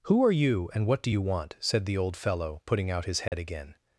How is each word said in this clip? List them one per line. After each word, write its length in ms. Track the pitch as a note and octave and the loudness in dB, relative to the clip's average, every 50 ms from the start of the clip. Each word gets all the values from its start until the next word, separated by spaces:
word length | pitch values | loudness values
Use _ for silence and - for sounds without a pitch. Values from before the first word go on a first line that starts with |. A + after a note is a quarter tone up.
| _ | _
"Who 180 | - G3 A#3+ C4 | 4 4 6 6
are 60 | A#3 | 6
you 400 | F#3+ D3+ D3 C3+ A#2 F#2+ F2 - - | 4 4 4 4 2 2 0 -2 -2
and 140 | G#2+ G#2+ | 0 2
what 160 | G#2 C3+ C3 - | 2 2 2 2
do 80 | B2 | 0
you 100 | G#2+ G2+ | 0 2
want?" 360 | F#2+ F#2+ F#2+ F2 D2+ - - _ | 2 0 0 -2 -2 -6 -12 _
said 240 | - - - A2 F#2+ | -4 0 0 0 0
the 140 | G2 G2 | 0 -2
old 180 | F#2+ F#2 F#2 F2 | 0 0 -2 -4
fellow, 460 | - - G#2+ F#2 F2 E2 D#2+ D#2 D#2 _ | -2 -2 -2 -2 0 -4 -6 -8 -10 _
putting 260 | - A#2+ G#2 F#2 F#2 | -2 -2 0 0 -2
out 140 | F2+ F2 E2+ | -2 -2 -4
his 160 | G2 F2 - | -4 -6 -4
head 160 | - - - | -4 -4 -6
again. 380 | E2+ E2+ D#2+ E2+ D#2 C#2+ C#2+ - _ _ _ _ | -6 -6 -8 -10 -10 -12 -14 -18 _ _ _ _